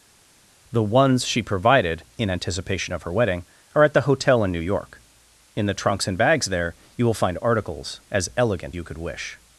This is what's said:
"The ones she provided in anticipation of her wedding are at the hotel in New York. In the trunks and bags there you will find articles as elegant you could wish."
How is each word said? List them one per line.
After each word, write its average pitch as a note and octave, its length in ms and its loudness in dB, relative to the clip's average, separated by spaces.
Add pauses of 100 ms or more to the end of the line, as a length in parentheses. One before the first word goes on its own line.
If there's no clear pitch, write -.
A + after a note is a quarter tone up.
(720)
"The A2+ 100 2
ones B2+ 420 4
she - 180 -2
provided G2 600 2 (160)
in A2 100 -2
anticipation F#2 640 -6
of E2+ 100 -8
her E2+ 100 -8
wedding F#2 320 0 (300)
are D3+ 100 8
at C#3 80 2
the C#3+ 80 4
hotel C3+ 420 2
in F#2+ 80 2
New F2 100 -2
York. F2 400 -4 (540)
In G#2 120 -2
the G2 80 -2
trunks G#2 340 -2
and F#2+ 80 -2
bags B2+ 300 2
there F2 280 -2 (220)
you A#2+ 80 0
will A2+ 80 4
find F#2 280 -2
articles G2 600 -4 (100)
as G2 260 -2
elegant F2 400 -2
you F2 80 -8
could D#2 160 -12
wish." - 420 -10 (180)